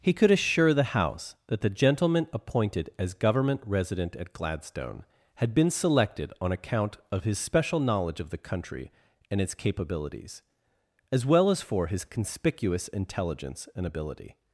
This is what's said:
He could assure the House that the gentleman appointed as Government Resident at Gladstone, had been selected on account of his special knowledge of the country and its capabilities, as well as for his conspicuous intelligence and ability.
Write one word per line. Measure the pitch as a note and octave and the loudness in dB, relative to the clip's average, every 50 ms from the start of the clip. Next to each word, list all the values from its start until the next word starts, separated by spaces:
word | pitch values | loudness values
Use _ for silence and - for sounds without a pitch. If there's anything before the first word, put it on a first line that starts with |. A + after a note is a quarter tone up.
He | - F#3 F3 | 2 0 4
could | - A3 G3+ | 6 6 6
assure | G3+ F#3 - - - E3 E3 D#3+ D3+ | 6 4 4 0 2 4 4 6 6
the | C#3 C3+ - - | 4 2 2 2
House | A2+ F2 D2+ - - - - - _ _ | 2 2 2 0 -6 -14 -16 -18 _ _
that | - A2+ G2+ | -6 -4 0
the | - G#2+ | 0 -2
gentleman | G2 - C#3 C3 C#3+ - F3 E3+ E3 E3+ D#3 - - | 2 4 4 4 4 4 2 2 2 2 0 -2 -6
appointed | A2+ _ - - B2 A2 G2+ - F#2 D2+ - _ | -8 _ -2 0 0 0 2 0 -4 -6 -6 _
as | - F#2 F2+ F2+ | -4 -4 -4 -2
Government | _ - G#2+ A2 C3 C3+ C3+ C#3 C3+ - | _ 2 2 4 4 2 0 0 -2 -4
Resident | G#2+ G2 G2 F2+ - G2 F2+ F2 E2+ - | -2 0 0 0 0 -2 -4 -4 -4 -6
at | - F2 - _ | -10 -12 -12 _
Gladstone, | - E2+ D#2+ D#2+ D2+ - - _ - B1+ A#1+ G1+ G#1+ - _ _ _ _ _ _ | -6 -4 -4 -4 -6 -8 -10 _ -8 -8 -8 -10 -12 -16 _ _ _ _ _ _
had | - - A#2+ A2 | -4 -2 0 4
been | D#3+ D#3+ F3 | 4 2 4
selected | - - - E3+ D3 C3+ G#2+ - - - D2+ - - _ | 2 0 0 2 4 4 2 2 0 -8 -8 -8 -6 _
on | F#2 F2+ | -2 -2
account | F#2 - - - B2 A2 G#2 G#2 - - _ _ | -2 -4 -4 -2 0 0 0 -2 -4 -12 _ _
of | - F#2+ - | -6 -2 -2
his | A2 G#2 - | -2 -2 -2
special | - - - D#3+ D#3 - - D#3+ | -4 0 0 0 0 2 -2 0
knowledge | C#3 B2 G#2+ G2 F2 E2 D#2+ - | 2 2 2 0 0 -2 -4 -6
of | F2 D#2+ | -8 -8
the | - | -10
country | E2+ - - G2 F2 E2 - - C2 C2+ - _ _ _ _ _ _ _ _ | -12 -6 -6 -6 -6 -6 -8 -10 -10 -10 -12 _ _ _ _ _ _ _ _
and | G2+ G2 | -2 -2
its | F#2+ F2+ - | -2 -2 -4
capabilities, | - - G2+ F#2+ - F2 D#2 F2+ D#2 D2+ C#2+ - G#2 - A2+ - - _ _ _ _ _ _ _ _ _ _ _ _ _ _ | -4 -2 -2 -2 -2 -4 -4 -4 -6 -6 -6 -10 -12 -14 -16 -18 -20 _ _ _ _ _ _ _ _ _ _ _ _ _ _
as | C3 C3 A#2+ | -2 0 4
well | C3+ D#3+ E3+ F#3+ G3+ | 4 6 6 6 4
as | F#3+ - | 2 0
for | - - A2 F#2+ E2+ | -2 -2 0 0 0
his | D#2+ G2+ F#2 - | 0 -2 -4 -6
conspicuous | _ - A#2+ G#2 - - - - D#3+ - - - F#2+ F2 F2+ - - | _ -4 -4 -4 -4 -6 -2 -2 -2 -2 0 0 0 0 0 -4 -6
intelligence | - G2+ F#2+ - - - F#2 E2+ D2+ C2+ C#2+ C2+ C#2 - - - _ | -4 -4 -4 -4 -4 -4 -2 -2 -4 -6 -8 -10 -10 -12 -16 -12 _
and | - F2+ | -6 -6
ability. | E2 D2+ D#2+ D#2 D2+ B1+ - - G1+ - _ _ _ | -4 -4 -6 -6 -6 -8 -10 -14 -20 -20 _ _ _